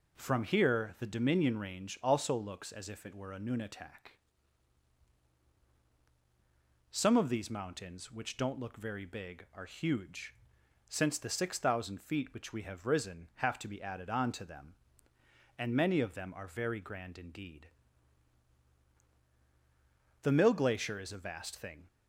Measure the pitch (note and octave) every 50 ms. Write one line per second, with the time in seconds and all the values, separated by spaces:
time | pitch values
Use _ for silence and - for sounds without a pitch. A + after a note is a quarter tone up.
0 | _ _ _ - - - C3+ A#2+ A2 - F3+ G#3 F#3+ C3+ A#2+ A2+ A2 G#2+ F#2 -
1 | A#2+ G#2+ G2+ A#2 A#2+ C3+ D#3+ F#3 D#3+ B2+ A2+ G#2+ G2+ F#2+ F#2 F2+ F#2+ G2 - -
2 | - B2+ C#3 C#3 - - C#3 A#2 G#2 G2+ F#2+ - - - - G#2+ G2+ - G#2 -
3 | - G#2 G2+ G2+ G2 F#2+ F#2+ F#2+ G#2 A#2 B2+ A#2 A2 G2 - - F2+ - - -
4 | _ - - _ _ _ _ _ _ _ _ _ _ _ _ _ _ _ _ _
5 | _ _ _ _ _ _ _ _ _ _ _ _ _ _ _ _ _ _ _ _
6 | _ _ _ _ _ _ _ _ _ _ _ _ _ _ _ _ _ _ - -
7 | - G#3+ A#3 B3 F#3+ B2+ A#2+ A2+ G#2 - A2+ G#2 F#2+ F2+ E2+ - G2+ F2+ F2 F#2
8 | - - A#2+ A2+ A2 - - - C3 C3 C#3 - B2 A2+ - G#2 G2+ A2 G#2 G2
9 | G2 F#2 - G#2+ F#2+ F2+ F2+ E2+ F#2 _ - F#2 F#2 - - - - E3 D3 G#2+
10 | F#2 D#2+ - - - - - - - - _ _ _ _ _ _ _ _ - -
11 | D#3 D3+ C#3+ - - A2+ - - F3+ F3+ - - - C3+ A#2 A#2 A2 F2+ G2 F#2
12 | - - D#3 D3 C3 - - - - - - A2 F#2+ F#2+ G2 E2+ F2+ A#2+ D3+ D#3
13 | A2+ G2 F2 E2+ E2+ - _ - - B2+ B2 - - G#2+ G2+ G2 G2 G2 F#2+ F#2
14 | F2+ F2 A2 B2+ B2+ A#2+ A#2 - G2 D#2+ D#2+ C#2+ C#2+ D2+ F#2+ _ _ _ _ -
15 | _ _ _ _ _ _ _ - - _ _ - A#2+ A#2+ A#2+ C3+ E3 F#3 F#3 D#3+
16 | A#2+ G2+ F2 G2 F#2 F#2+ F2 F#2+ G2 F#2 - A#2+ A#2 A#2 A#2 G#2+ F#2 - G#2 F#2+
17 | F#2 F2+ E2+ F#2 F2+ E2+ D#2 G2+ G2 F2 D#2 D2 - - _ _ _ _ _ _
18 | _ _ _ _ _ _ _ _ _ _ _ _ _ _ _ _ _ _ _ _
19 | _ _ _ _ _ _ _ _ _ _ _ _ _ _ _ _ _ _ _ _
20 | _ _ _ _ - C#3+ C#3 D3+ F#3+ A3+ A#3 D#3+ C#3 B2+ A2+ G2+ - - G#2+ G2
21 | F#2+ F2+ G#2+ F#2+ F2 F#2+ E2 E2 - - - - - F#2 D#2+ D2+ E2+ - _ _
22 | _